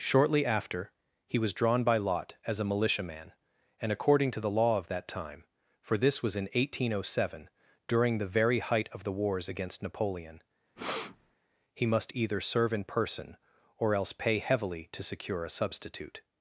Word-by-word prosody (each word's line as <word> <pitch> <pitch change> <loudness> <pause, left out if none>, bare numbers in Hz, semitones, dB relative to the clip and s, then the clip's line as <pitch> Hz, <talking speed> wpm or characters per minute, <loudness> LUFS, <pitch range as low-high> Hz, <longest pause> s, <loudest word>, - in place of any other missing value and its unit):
Shortly 145 +2 +5
after, 95 -4 -2 0.4
he - - 0
was 110 -4 +1
drawn 115 +5 +3
by 115 -1 +5
lot 100 -3 -2
as 110 -1 -1
a 105 - 0
militiaman; 100 -6 -1 0.5
and 110 - -2
according 140 +5 +4
to 110 - -5
the 105 - 0
law 110 +1 +3
of 90 - -11
that 90 -2 -5
time - - -7 0.4
(for 110 - -1
this 135 +5 +3
was 110 -4 +1
in 100 -1 -3
eighteen 125 -1 +1
oh 100 -2 -2
seven, - - 0 0.4
during 120 -1 +3
the 100 -3 -4
very 115 +2 +5
height 115 -1 0
of - - -11
the 100 - -3
wars 95 -2 -1
against 95 0 -5
Napoleon) 90 -5 -5 1.3
he 120 - -1
must 110 +2 +1
either 110 -4 0
serve 115 +4 +2
in 100 -3 -1
person - - -2 0.4
or 110 -2 +2
else 100 -2 0
pay 110 -2 +1
heavily 95 -10 -1
to - - -6
secure 85 - -1
a - - -7
substitute. - - -2
110 Hz, 175 wpm, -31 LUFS, 95-115 Hz, 1.3 s, Shortly